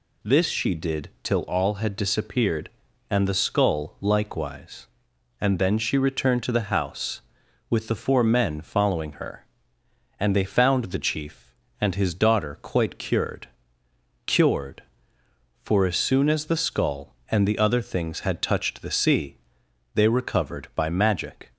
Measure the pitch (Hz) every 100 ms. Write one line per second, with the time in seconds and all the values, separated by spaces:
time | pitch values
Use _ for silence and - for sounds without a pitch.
0 | _ _ 104 139 175 - 107 82 85 78
1 | 76 _ - 92 - 90 95 98 107 98
2 | 98 - - 127 107 80 - _ _ _
3 | _ 101 98 95 - - 127 76 78 -
4 | 101 104 104 95 71 69 - - - _
5 | _ _ _ _ 101 92 95 110 - 139
6 | 131 131 135 123 120 117 101 92 71 -
7 | - - _ _ _ _ _ 113 - 107
8 | - 131 113 120 95 78 78 104 104 87
9 | 78 76 - - _ _ _ _ _ _
10 | _ _ 101 98 92 - 127 131 107 87
11 | - 80 73 - _ _ _ _ 104 90
12 | 95 85 110 110 76 71 - 127 113 -
13 | - 113 82 - - _ _ _ _ _
14 | _ _ - - 156 82 69 - _ _
15 | _ _ _ _ _ _ - 104 95 -
16 | - 135 143 151 - 165 - - 82 71
17 | 69 _ _ 107 101 104 107 120 113 92
18 | 82 82 95 90 - 101 - - 87 -
19 | - 127 71 - _ _ _ _ _ 110
20 | 110 120 120 95 76 73 - - 80 90
21 | 107 101 71 - -